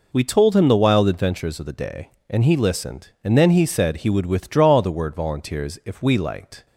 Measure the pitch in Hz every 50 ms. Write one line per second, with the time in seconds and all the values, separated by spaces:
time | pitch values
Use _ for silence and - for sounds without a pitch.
0 | _ _ - 127 127 - - 214 214 220 196 202 175 139 117 101 107 107 107 107
1 | 104 98 90 90 98 92 90 - - 82 76 - 73 73 71 - - - - -
2 | - _ _ _ _ _ - 110 117 147 170 143 113 92 92 - - 64 62 87
3 | - - _ _ - 98 113 139 156 175 175 180 170 - - - 113 92 78 80
4 | - 110 101 101 87 87 95 92 - - - 143 156 156 147 127 95 92 78 82
5 | 80 78 76 82 80 78 76 71 - - 87 73 71 73 82 - _ - - -
6 | - 135 131 104 82 69 52 50 50 _ - - _ _ _